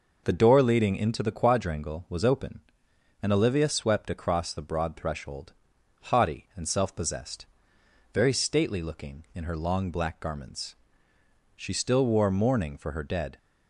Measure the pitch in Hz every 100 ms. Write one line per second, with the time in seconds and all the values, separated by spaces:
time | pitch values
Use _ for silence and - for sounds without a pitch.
0 | _ _ - 87 113 139 123 117 107 95
1 | 107 117 107 - 120 123 90 76 76 78
2 | - 87 110 135 - - _ _ _ _
3 | _ _ 98 101 117 139 147 - 110 104
4 | - 87 - 85 85 - 73 80 82 78
5 | 82 73 - 69 - _ _ _ _ _
6 | - 123 95 73 _ - 85 98 98 -
7 | 80 67 60 - - _ _ _ _ _
8 | _ 95 131 123 - 147 160 98 80 -
9 | 71 69 - 90 80 80 82 92 95 82
10 | 82 - 80 73 60 - - - _ _
11 | _ _ _ _ _ _ - - - 127
12 | 127 110 101 95 113 127 78 71 80 76
13 | 71 90 71 67 _ _